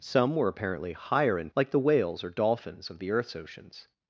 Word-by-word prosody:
Some 130 Hz, +3 st, +2 dB
were 160 Hz, -, +2 dB
apparently 95 Hz, -4 st, -4 dB
higher -, -, +1 dB
in 80 Hz, -2 st, -8 dB
like 135 Hz, 0 st, +2 dB
the 145 Hz, -, +4 dB
whales 135 Hz, -, +2 dB
or 90 Hz, -, -6 dB
dolphins 110 Hz, +5 st, -2 dB
of 80 Hz, -, -16 dB
the 95 Hz, +2 st, -5 dB
earth's 120 Hz, -5 st, -1 dB
oceans. 80 Hz, -2 st, -15 dB
105 Hz, 205 wpm, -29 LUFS, 85-130 Hz, -, the